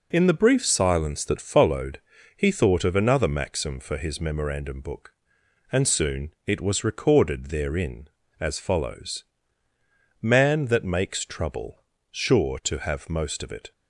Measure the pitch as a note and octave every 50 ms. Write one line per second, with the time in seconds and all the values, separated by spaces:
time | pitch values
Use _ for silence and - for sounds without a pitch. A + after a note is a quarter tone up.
0 | _ _ - E3+ F3+ F3+ E3+ - G#3 A#3 C#4 B3 - - - - F#2+ F#2 F2+ E2
1 | D#2 D2+ C#2+ - - - - - - - - D3+ C3+ E2+ C#2+ C2+ C2 C2+ C#2 -
2 | _ _ _ - - - _ _ - G3+ F#3+ - A#2+ G2+ F2+ E2+ - F#2 F2 G2
3 | G#2 A#2 C3 C#3 A2+ D#2 C#2+ D2 C2+ - - - - D#2 C2+ B1+ - - D#2 -
4 | D#2+ D#2+ D2+ - E2 D#2+ D2+ D2+ D2 D2 C#2+ C#2+ C#2+ C#2+ C2+ C2+ C2 C#2+ C2+ -
5 | _ - _ _ _ _ _ _ _ _ _ _ _ _ - C3 C#3 - - -
6 | D#2+ D2 C2+ C2+ C#2+ D2+ _ _ _ - G#2 - D#2+ G2 G2+ - - A2 - -
7 | - D3+ D3+ C#3+ G2+ D#2 C#2+ B1+ B1+ C#2 D#2+ D2+ D2 C#2 C#2+ F2+ F2+ C2+ A#1+ A1
8 | C#2 _ _ _ _ _ _ _ F2 D2+ - - - - F#2+ E2+ C#2 A#1 G1+ -
9 | - - - - _ _ _ _ _ _ _ _ _ _ _ _ _ _ _ _
10 | _ _ _ _ - A2 A#2+ C3 C3+ C#3+ D3+ D#3 D3 A#2+ B2 A2+ - F#2+ F2 F2+
11 | G2 - - - - _ - - E2 D2 - A#1 A1+ - - _ _ _ _ _
12 | _ _ - - - - C3+ A2 D#2 C2 C2 - _ - - C#2 - - D2+ C#2+
13 | - - E2 D#2+ D#2 D2 - - - - G#1+ G#1 - - _ _ _